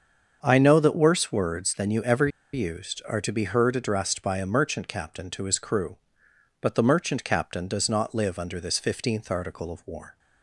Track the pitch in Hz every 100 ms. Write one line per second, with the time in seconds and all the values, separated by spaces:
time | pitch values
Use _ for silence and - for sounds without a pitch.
0 | _ _ _ _ 139 131 139 156 147 175
1 | 156 175 - 107 87 85 95 - 101 110
2 | 120 120 143 - _ 139 90 82 - -
3 | - 107 - 107 98 120 120 123 117 98
4 | 92 - 98 95 95 120 147 - - 104
5 | 78 - 92 - 98 95 - 110 80 -
6 | _ _ _ _ _ _ 123 - 117 165
7 | - 135 - 92 - 90 90 101 - 107
8 | 110 110 104 87 87 92 85 - - -
9 | - 110 - 90 87 - 85 82 - 82
10 | - _ _ _